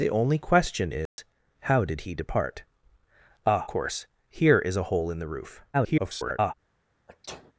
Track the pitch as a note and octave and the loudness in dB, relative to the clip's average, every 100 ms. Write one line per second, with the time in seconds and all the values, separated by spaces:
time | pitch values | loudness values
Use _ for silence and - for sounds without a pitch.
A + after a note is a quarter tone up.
0 | - G#2+ B2 D3+ - F3 - - F2+ D#2 | 2 2 2 0 4 4 4 -2 -4 -4
1 | D#2+ - - _ _ _ - C3 F2 D2 | -8 -10 -20 _ _ _ 0 2 2 -4
2 | - D#2+ D#2+ A2+ C2+ - - _ _ _ | -6 -10 -4 -2 -2 -8 -20 _ _ _
3 | _ _ _ _ - G2+ - F2+ C#2 - | _ _ _ _ 2 2 0 -4 -4 -8
4 | - _ _ - D#3 A2+ F2+ F#2+ F2+ F2+ | -12 _ _ 2 6 6 4 -2 0 0
5 | E2 E2 D#2+ C#2+ - - _ C#3 B2 D#3 | 0 -4 -6 -8 -10 -18 _ -2 0 0
6 | F#2+ - - - G2 - _ _ _ _ | -2 -6 -6 -2 -2 -4 _ _ _ _
7 | - - - - - | -20 -20 -18 -18 -20